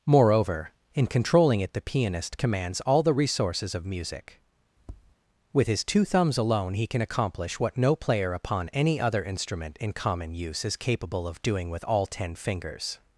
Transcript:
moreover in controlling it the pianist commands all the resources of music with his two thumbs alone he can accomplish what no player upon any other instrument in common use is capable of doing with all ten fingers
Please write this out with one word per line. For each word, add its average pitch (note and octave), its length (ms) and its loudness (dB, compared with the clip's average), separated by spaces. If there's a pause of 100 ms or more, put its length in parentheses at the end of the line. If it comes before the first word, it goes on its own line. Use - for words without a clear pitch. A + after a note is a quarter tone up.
moreover G#2+ 640 4 (240)
in C3+ 100 2
controlling C3 540 4
it F#2+ 140 -4
the G#2+ 80 -4
pianist G2+ 580 -4
commands F#2+ 420 -2
all C#3+ 220 2
the D#3 100 2
resources A2+ 640 -2
of E2+ 100 -6
music - 560 -8 (1120)
with B2+ 160 4
his G#2+ 160 0
two G3+ 200 4
thumbs F3 320 2
alone G#2+ 380 0
he A2 100 0
can A#2+ 160 -2
accomplish G2+ 600 -2
what A#2 160 -2
no C3 180 4
player G2 380 0
upon F2+ 400 -4
any D3 260 2
other A2 240 0
instrument E2+ 560 -6
in G#2+ 140 -4
common F2 400 -4
use E2+ 320 -6
is A2 100 -4
capable F#2 540 -2
of E2 140 -10
doing F#2 280 -2
with E2+ 140 -6
all G2+ 220 2
ten E2+ 280 -8
fingers E2+ 640 -6 (180)